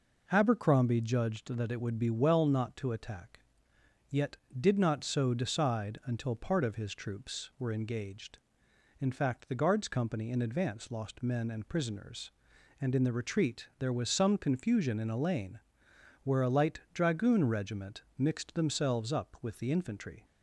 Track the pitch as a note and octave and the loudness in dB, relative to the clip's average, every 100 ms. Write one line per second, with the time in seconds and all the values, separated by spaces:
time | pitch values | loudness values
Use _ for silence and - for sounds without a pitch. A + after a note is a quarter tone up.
0 | _ _ _ F#3+ G#3+ A3+ - C3+ B2 A#2+ | _ _ _ 4 6 4 6 6 6 4
1 | A2+ B2 A#2 A2 - A#2+ A2+ A#2+ A#2 A2+ | 2 0 0 -4 -6 -4 -2 -2 -4 0
2 | A#2 A2+ D3 E3 D3+ C3+ A#2+ - C3 A2+ | 0 2 4 6 4 2 0 -4 -4 -4
3 | - F#2+ - - _ _ _ _ _ _ | -6 -12 -14 -20 _ _ _ _ _ _
4 | _ C#3 C#3+ - _ B2+ F3 G3+ F3+ D3 | _ -2 -2 -8 _ 2 2 4 4 2
5 | - D3+ C3 A#2+ B2 - C#3+ A2+ G2+ A#2 | -2 0 2 2 -2 0 0 0 -4 -8
6 | - A#2 C3+ A2+ - F#3+ B2 G#2+ G#2 - | -6 -4 -4 -6 -2 0 0 -2 -6 -6
7 | - G2 - - - _ B2 G#2+ A2 A#2 | -8 -10 -10 -12 -12 _ -4 -2 -4 -4
8 | G2+ G2 - - _ _ _ _ _ _ | -6 -12 -18 -20 _ _ _ _ _ _
9 | C3+ - C3+ A#2 - B2+ D#3 G#3+ - B2+ | -4 0 -2 -2 -8 0 2 2 0 -2
10 | A2+ A2 A2+ B2 A#2+ C3+ F3 G#2 - A2+ | -2 -4 -2 -2 -2 -2 -4 -6 -8 -8
11 | G#2+ - B2 A#2+ A2+ A2 G#2+ E3+ A#2+ G2+ | -8 -4 -2 -2 -4 -6 -4 -4 -4 -8
12 | - A#2 - _ _ - _ _ C3 C3 | -10 -14 -16 _ _ -20 _ _ -2 2
13 | B2+ A#2+ A#2+ - C#3 A2+ - _ C3 B2 | 2 0 -2 0 0 -2 -20 _ -4 -2
14 | A#2+ - F#3+ G3+ D#3+ B2+ - A#3+ C#3 G#2+ | -2 2 4 4 2 0 2 2 2 -2
15 | A2+ A2+ D#3+ D#3+ F#2+ A2+ _ _ _ - | -2 -2 0 -2 -4 -12 _ _ _ -20
16 | - _ C3+ C3+ B2+ C3+ D3+ - _ - | -20 _ -2 2 2 2 2 -2 _ 0
17 | E3+ E3 A#3 A3+ C3 A2 G#2 G#2 G2 - | 0 2 2 4 4 0 -4 -8 -8 -14
18 | _ - C#3 - - E3 D#3 - C#3+ A#2+ | _ 0 0 0 -6 -2 -2 0 0 0
19 | A2 C#3+ F#2+ - A#2 - A#2 E3+ F3 G2+ | -2 -4 -6 -8 -10 -6 -2 -2 -2 -8
20 | - E2 _ _ | -10 -14 _ _